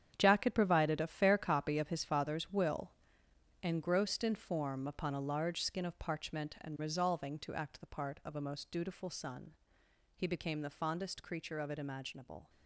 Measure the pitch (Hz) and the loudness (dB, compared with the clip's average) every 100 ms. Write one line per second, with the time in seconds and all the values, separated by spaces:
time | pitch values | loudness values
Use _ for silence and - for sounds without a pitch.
0 | _ - 196 202 240 - 196 165 156 156 | _ 6 8 8 4 4 6 6 6 2
1 | 165 - 190 202 - 147 147 151 151 165 | -2 4 6 6 4 2 2 -2 0 -4
2 | - 147 143 156 - 202 170 - - _ | 0 0 0 -2 -2 2 2 0 -6 _
3 | _ _ _ _ _ _ 175 165 160 180 | _ _ _ _ _ _ -2 0 4 2
4 | 208 - 226 214 - 165 139 135 139 - | 2 0 0 -2 -2 -2 0 -2 -4 -4
5 | 147 139 139 147 165 170 - 185 180 - | -2 -2 -2 0 -2 -2 -4 -4 -6 -4
6 | - 151 - 156 151 - - 151 156 160 | -4 -4 -4 -6 -6 -8 -10 -6 -4 0
7 | 180 170 139 147 - 131 151 - - - | 2 0 -4 -8 -6 -6 -6 -10 -12 -6
8 | 143 147 - 147 143 143 - 170 170 - | -6 -6 -8 -6 -6 -6 -6 -6 -6 -6
9 | 180 - 147 127 - - _ _ _ _ | -8 -8 -8 -10 -14 -20 _ _ _ _
10 | _ _ 175 165 170 151 147 - 160 170 | _ _ -4 -2 -2 -2 -4 -2 -2 -2
11 | 190 - - 165 - 156 147 147 143 135 | -4 -8 -6 -8 -4 -4 -4 -4 -4 -6
12 | 131 135 127 80 - _ | -8 -12 -14 -16 -16 _